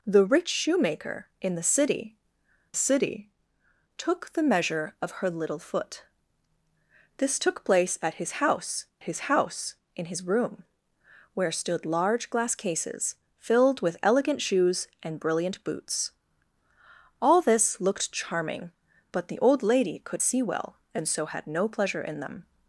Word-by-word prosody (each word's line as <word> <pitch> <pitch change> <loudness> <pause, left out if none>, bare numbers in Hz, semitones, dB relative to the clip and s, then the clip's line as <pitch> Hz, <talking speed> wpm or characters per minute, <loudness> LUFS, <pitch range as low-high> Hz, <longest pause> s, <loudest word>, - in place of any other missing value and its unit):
The 200 -2 +7
rich 305 - +3
shoemaker 340 +4 0
in 190 -1 -2
the 170 -1 -6
city 225 -1 +2 0.6
city 215 -6 +1 0.7
took 345 +1 -3
the 330 - 0
measure 160 - +1
of 175 - -6
her 185 -1 -1
little 155 -2 -5
foot. - - -6 1.1
This 270 0 +1
took 365 +1 0
place 185 -3 +3
at 160 0 -1
his 175 - -5
house 295 +1 0 0.2
his - - -6
house, - - 0 0.2
in 180 - -6
his 180 +1 -6
room; 205 +7 -1 0.7
where 185 -4 0
stood 165 0 -2
large 180 +9 0
glass 235 -1 0
cases, 170 -6 -3 0.2
filled 255 +3 +4
with 170 -3 -1
elegant 275 +7 +3
shoes 180 -2 +2 0.2
and 160 -2 -8
brilliant 165 +5 -1
boots. - - -3 1.1
All 345 +3 +7
this 225 - +4
looked 195 +2 0
charming, 170 0 -4 0.4
but 180 -1 -4
the - - -9
old 265 +3 +5
lady 240 +5 +2
could - - -3
see 255 0 +4
well, 250 - -4 0.2
and 160 - -4
so 155 -1 +1
had - - -8
no 175 +8 -1
pleasure 205 -2 -2
in 155 -1 -8
them. 205 -5 -11
195 Hz, 145 wpm, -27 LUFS, 170-245 Hz, 1.1 s, The